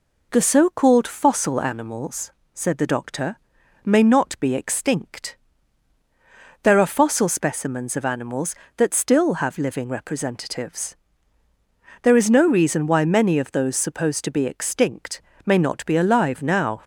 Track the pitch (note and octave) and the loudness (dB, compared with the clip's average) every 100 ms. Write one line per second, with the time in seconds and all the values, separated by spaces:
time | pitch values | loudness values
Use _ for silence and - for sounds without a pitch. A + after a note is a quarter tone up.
0 | _ _ _ A#3+ - C4+ F4 - C4+ B3 | _ _ _ 0 4 4 2 2 4 4
1 | - - F#3+ - - B2+ C3+ A#2 A2+ A2+ | 2 0 0 0 -4 -4 -4 -6 -10 -10
2 | D3+ - - _ _ - F3 D3+ D3 B2+ | -10 -10 -14 _ _ -6 -6 -2 -2 -2
3 | - - C3+ A3+ _ _ _ _ - G#3+ | -4 -8 -8 -8 _ _ _ _ 0 4
4 | A3 C4 - - C#3 C3 - - - G#3+ | 6 4 0 -4 -2 -2 -4 -4 -2 -4
5 | - - - - _ _ _ _ _ _ | -6 -16 -18 -18 _ _ _ _ _ _
6 | _ _ _ - - _ G#3+ G3+ F#3+ - | _ _ _ -20 -20 _ 2 4 2 2
7 | D4 - F#3 - D3+ - C#3 B2+ B2 C#3 | 0 0 -2 -2 -4 -6 -8 -8 -6 -4
8 | B2+ B2 A#2+ B2 E3+ - _ - A#3 - | -4 -6 -6 -6 -6 -10 _ -2 -2 -2
9 | - C4+ E4+ E3+ C3+ - C#3 C3+ B2 B2 | 2 2 2 -2 -4 -4 -6 -4 -6 -8
10 | - D3 C#3 A#2+ - - A#2+ - - _ | -8 -8 -6 -8 -12 -10 -10 -10 -12 _
11 | _ _ _ _ _ _ _ _ _ - | _ _ _ _ _ _ _ _ _ -2
12 | B3+ A#3+ G#3+ B3 E4+ G#3 D#3+ E3 D3+ D#3+ | 4 4 6 4 6 4 2 0 2 2
13 | D#3 G#3 G#3+ D#3 C3+ C#3+ C3 - - - | 4 2 2 0 0 -2 -2 -2 -6 -4
14 | D#3+ C#3+ - D3 C3 - - - G#3+ - | -4 -4 -4 -2 -4 -4 -10 -2 -2 -2
15 | - - _ _ - G3 D3 - - D#3+ | -14 -14 _ _ 0 2 2 -2 -2 0
16 | F#3 A#3 D#3 B2+ C#3 G3 C3 A2 | 2 2 0 -2 -2 0 -2 -4